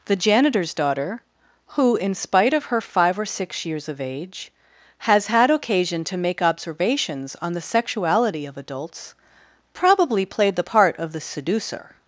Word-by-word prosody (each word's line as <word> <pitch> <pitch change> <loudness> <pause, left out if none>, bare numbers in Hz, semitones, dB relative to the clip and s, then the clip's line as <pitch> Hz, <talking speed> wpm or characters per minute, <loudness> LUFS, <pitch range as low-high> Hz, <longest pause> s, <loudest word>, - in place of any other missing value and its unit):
The 200 - +2
janitor's 210 - +3
daughter, 145 - -2 0.6
who, 250 -5 +4
in 195 -1 -2
spite 195 +9 +3
of 300 - -1
her 235 -2 -1
five 180 -1 +1
or 215 - -2
six 190 -3 -5
years 155 -2 -6
of 145 -3 -8
age, 140 +8 -9 0.5
has 210 -2 +3
had 235 +5 +5
occasion 180 - 0
to 185 - -5
make 180 0 -2
observations 165 - -1
on 170 0 -4
the 175 - -5
sexuality 215 -4 0
of 140 -1 -14
adults, 140 +4 -11 0.6
probably 355 - +3
played 200 0 +1
the 175 - 0
part 200 -2 +4
of 165 0 -6
the 160 - -7
seducer. 175 +10 -5
185 Hz, 160 wpm, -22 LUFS, 165-220 Hz, 0.6 s, had